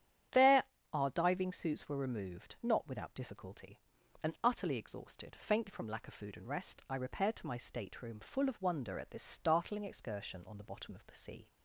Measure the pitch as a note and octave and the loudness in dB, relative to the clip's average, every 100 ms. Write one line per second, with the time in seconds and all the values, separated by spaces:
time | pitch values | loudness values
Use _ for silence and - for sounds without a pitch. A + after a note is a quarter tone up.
0 | _ _ _ B3+ C4+ C#4 - _ _ D3+ | _ _ _ 8 10 10 6 _ _ 0
1 | C#3 D3+ F3 F#3 F#3 - E3 C3 - C#3 | 2 4 4 4 2 2 0 0 -2 -2
2 | C3 A#2 F#2+ F2 - - A#3+ G#3 - A#2 | 0 0 -2 -6 -12 -6 2 2 0 -8
3 | F2 - B2+ - G2 - - - _ _ | -8 -8 -10 -10 -12 -12 -14 -20 _ _
4 | _ - D#3 - A#3+ B3 F3+ B2+ - - | _ -6 -6 0 2 2 0 0 -2 -4
5 | - - - - - G#3+ - - A2+ A2 | -8 -12 -12 -14 0 0 0 -8 -6 -6
6 | - - G#2 G2+ F#2+ D3+ - - - C3+ | -6 -10 -10 -8 -6 -2 -2 -2 -4 -4
7 | B2+ - G3+ - D#3 A#2+ - B2 G2 - | -4 2 0 2 -4 -2 -2 -2 -6 -8
8 | A#2 A2 - C4 C#4 - F#3 E3 G#2+ F2 | -8 -10 -6 0 0 0 -2 0 -2 -4
9 | - A3 - - E3 E3 - G#3 G#3 - | -6 0 0 2 4 4 2 -6 -4 -6
10 | - G#2 - F2+ E2 G2+ G2 G2 - F2+ | -4 -6 -6 -10 -10 -10 -10 -10 -10 -12
11 | - - - - - _ | -10 -8 -6 -8 -16 _